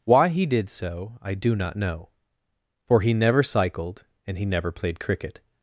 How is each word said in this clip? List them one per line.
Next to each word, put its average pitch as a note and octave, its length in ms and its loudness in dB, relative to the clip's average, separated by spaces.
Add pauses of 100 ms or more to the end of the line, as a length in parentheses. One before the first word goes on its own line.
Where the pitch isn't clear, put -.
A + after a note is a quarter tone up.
Why D#3 260 6
he F3 160 0
did A#2 240 0
so F#2 520 -10
I G2 140 -6
do A2+ 200 0
not F#2 220 -4
know, E2+ 340 -4 (800)
for A#2 140 6
he A2+ 120 2
never A#2 300 4
cycled F2+ 640 -2 (200)
and F#2+ 120 -8
he G2 80 -4
never F2 260 -2
played E2+ 280 -6
cricket. - 420 -6 (220)